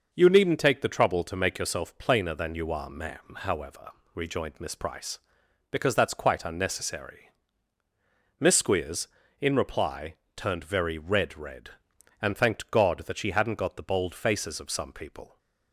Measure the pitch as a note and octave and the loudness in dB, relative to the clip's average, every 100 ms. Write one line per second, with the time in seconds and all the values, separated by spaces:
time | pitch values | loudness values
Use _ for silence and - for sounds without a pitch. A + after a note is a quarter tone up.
0 | _ - F3+ G3 F#3 D#3 D3 C3+ A2 - | _ 6 8 10 6 4 4 4 -2 4
1 | A2 F#2 G2+ F#2+ F#2 - F2+ F#2 E2+ _ | 4 4 -2 0 0 0 -4 -4 -6 _
2 | - A#2+ F2 D#2 D#2+ E2 D#2+ D#2 C#2+ C#2+ | 2 2 2 -4 -6 -4 -4 -4 -6 -10
3 | D#2 - - - G2 E2 C#2+ D2+ - - | -10 -12 -18 -10 -4 -4 -6 -16 -20 -20
4 | _ - E2 F2 D#2 - D#2 - E2 - | _ -10 -6 -4 -6 -8 -12 -8 -8 -8
5 | - - _ _ _ _ _ C3+ C#3 A#2 | -12 -12 _ _ _ _ _ -2 0 2
6 | A#2 - C3 E2 F2 E2+ F#2 - - D2 | 2 2 0 0 -4 -2 -2 -2 -8 -10
7 | C2 - - _ _ _ _ _ _ _ | -14 -20 -20 _ _ _ _ _ _ _
8 | _ _ _ _ D3 - - F#2 C#2 F2 | _ _ _ _ 4 4 2 2 0 -8
9 | - _ _ _ C#3 C#3 G#2 - F2 C2+ | -8 _ _ _ 0 2 0 0 -2 -2
10 | D#2 - _ - G#2 F2 D#2+ G2 E2+ D#2+ | -12 -14 _ -6 -4 -4 -2 -2 0 -4
11 | D#2+ G2+ E2 D#2 D2 B1+ - - _ _ | 0 0 0 -6 -14 -14 -20 -20 _ _
12 | _ _ G#2 G2 A#2+ G2+ - A#2 F#2+ D#2 | _ _ -4 2 0 0 0 4 4 2
13 | - - G#2 G2+ A2 G#2 F#2 - - F#2+ | -6 -6 -2 0 0 -2 -4 -6 -4 -2
14 | F2+ - A#2 G#2+ E2 D#2 C#2+ - C#2+ - | -2 -2 -2 -2 -4 -10 -8 -8 -8 -12
15 | D2 - - _ _ _ _ | -16 -14 -20 _ _ _ _